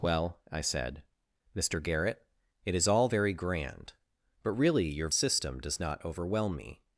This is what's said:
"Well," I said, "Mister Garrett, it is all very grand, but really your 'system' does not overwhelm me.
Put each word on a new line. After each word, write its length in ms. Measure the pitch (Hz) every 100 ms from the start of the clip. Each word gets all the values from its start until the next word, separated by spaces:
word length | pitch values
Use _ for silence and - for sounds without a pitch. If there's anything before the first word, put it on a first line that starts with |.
"Well," 380 | 85 82 87 - -
I 100 | 78
said, 420 | 76 73 62 67 - _ _ _ _
"Mister 260 | 98 - 82
Garrett, 460 | 78 78 92 - _ _ _ _
it 80 | -
is 140 | 90 101
all 200 | 107 123
very 280 | 113 101
grand, 600 | 90 90 87 67 50 50 _ _ _ _ _
but 100 | 110
really 360 | 107 156 147 82
your 220 | 73 80
'system' 480 | - - - 73 65
does 180 | 71 -
not 240 | 85 73
overwhelm 540 | 85 80 87 107 107 78
me. 240 | 50 - _